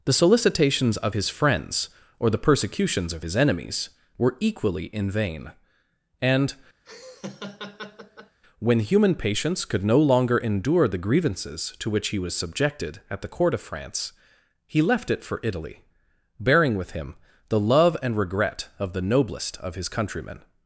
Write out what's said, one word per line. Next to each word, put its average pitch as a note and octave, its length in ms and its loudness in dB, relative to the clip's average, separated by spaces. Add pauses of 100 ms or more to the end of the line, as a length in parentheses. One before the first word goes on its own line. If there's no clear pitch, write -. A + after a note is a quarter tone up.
The C#3 80 2
solicitations D#3+ 840 4
of G#2+ 160 -4
his G2+ 180 -4
friends, G2+ 600 0 (320)
or A#2 100 2
the G#2+ 80 0
persecutions G#2+ 760 0
of E2 120 -10
his E2+ 120 -6
enemies, G2 540 0 (300)
were B2 220 0
equally F#2+ 460 -2
in G2+ 220 -4
vain; E2+ 440 -6 (680)
and, C3 340 0 (2000)
when A#2 180 2
human F#3+ 380 4
patience C#3+ 480 -2
could F#2+ 180 -2
no A2 160 4
longer B2+ 400 4
endure A#2+ 480 2
the F#2+ 120 -2
grievances G2+ 840 -2
to A2 100 -4
which G#2 180 -2
he G#2 100 -2
was F2+ 180 -4
subjected F2 640 -4 (100)
at G2+ 100 -8
the G2+ 80 -12
court F3 240 0
of G#2+ 80 -4
France, - 520 -10 (520)
he D3+ 160 0
left G#3 300 0
it - 140 -2
for - 180 -8
Italy, E2 400 -6 (560)
bearing B2+ 380 2
with F#2 160 -6
him D2+ 240 -8 (320)
the A2 100 2
love D3+ 420 4
and A#2 160 -2
regret F#2+ 520 -2 (100)
of F#2+ 140 -4
the F#2 100 -4
noblest A2+ 540 0
of F2+ 180 -8
his F#2 140 -8
countrymen. - 540 -6 (240)